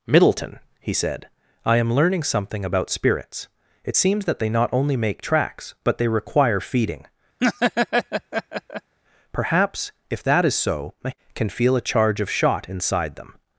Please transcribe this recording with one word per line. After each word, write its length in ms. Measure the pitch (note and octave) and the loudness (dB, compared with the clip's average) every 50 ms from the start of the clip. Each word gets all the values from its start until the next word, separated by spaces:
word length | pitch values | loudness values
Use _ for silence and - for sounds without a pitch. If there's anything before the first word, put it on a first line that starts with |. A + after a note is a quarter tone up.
| _ | _
"Middleton," 520 | - B2 E3 F3+ C3 F#2+ - - G1+ - - - _ _ _ | 4 6 6 6 6 4 0 -6 -10 -10 -18 -20 _ _ _
he 140 | _ - F#2+ | _ -4 -4
said, 360 | - - D#2+ C#2 - - - _ _ _ _ _ _ _ | -2 -2 -2 -4 -6 -12 -18 _ _ _ _ _ _ _
"I 120 | A2+ A#2 | 2 2
am 160 | A#2+ A#2 A#2 A#2 | 2 2 2 2
learning 300 | C3+ D#3 F3+ F#3+ F3 D3 | 2 2 2 0 -2 -4
something 420 | - - G#2+ G2 - - G2+ G2 | -2 -2 -2 -4 -4 -6 -6 -4
about 240 | F#2 F#2+ F#2 F2 - | 0 0 0 0 -2
spirits. 580 | - - - B2+ G2 C#2+ - _ - - - _ _ _ _ _ _ _ _ | -6 0 2 2 2 2 -4 _ -14 -14 -14 _ _ _ _ _ _ _ _
It 140 | - G2 | -4 -2
seems 300 | - - F#3 G3+ G#3+ G3 | 0 0 2 0 0 -2
that 140 | - C3 - | -4 -2 -2
they 100 | A2+ G#2+ | -2 0
not 200 | A2 A2+ A#2+ - | 2 0 0 2
only 240 | - B2+ C#3 D3 C#3 | 0 0 0 0 0
make 280 | B2 A2+ G#2+ F#2+ - | 0 0 -2 -2 -4
tracks, 540 | - - D#3 D#3 A#2+ - - - - - - _ _ | -4 0 0 0 0 -2 -6 -14 -18 -18 -18 _ _
but 140 | B2 A#2 | -2 0
they 100 | - A#2+ | 2 0
require 520 | A#2 A2+ G#2+ - - - D3 C#3 B2 G#2 F#2+ | 0 0 0 -2 0 2 2 4 4 2 -2
feeding. 460 | - - - B2 A2+ F#2 D#2+ C2 - - _ _ _ _ _ _ B3 B3 - - B3 A#3+ _ A3+ A3+ _ - A#3+ - _ - G3+ _ _ - G#3+ - _ - - _ _ - G#3+ _ _ _ _ _ _ _ _ _ _ | -2 -2 0 2 2 2 0 -2 -12 -20 _ _ _ _ _ _ -2 -2 0 2 0 0 _ 0 -2 _ 0 -2 -2 _ -8 -8 _ _ -8 -8 -6 _ -12 -12 _ _ -14 -14 _ _ _ _ _ _ _ _ _ _
Perhaps 600 | - - A2+ - E3 F3 G3+ G3 - - - - _ _ _ _ | -6 -4 -4 0 0 0 0 0 -4 -10 -12 -12 _ _ _ _
if 140 | - - - | -8 -4 -2
that 220 | C3 C#3+ E3+ F3 | 0 2 2 2
is 100 | D3+ - | 2 0
so 380 | - - G#2 E2 D2 C#2+ - _ _ - | 0 -2 -2 -2 -4 -6 -10 _ _ -10
I 80 | C3+ - _ _ _ _ | -10 -10 _ _ _ _
can 140 | - A2+ G2+ | -4 -2 -2
feel 260 | - - A#2+ B2 C3 | 0 2 2 2 2
a 60 | B2 | 2
charge 400 | - - - A#2 A2 A2 G#2 G#2 | -2 0 2 2 2 2 2 0
of 80 | G#2 - | -2 -4
shot 400 | - - - C#3+ A2 F2 - - | -2 0 2 2 2 0 -4 -6
inside 460 | F#2+ F#2 - - G2 F2 E2 D2 C#2+ | -6 -6 -2 -2 -2 -2 -2 -4 -6
them." 240 | - B1 - - - _ _ _ | -12 -18 -18 -20 -20 _ _ _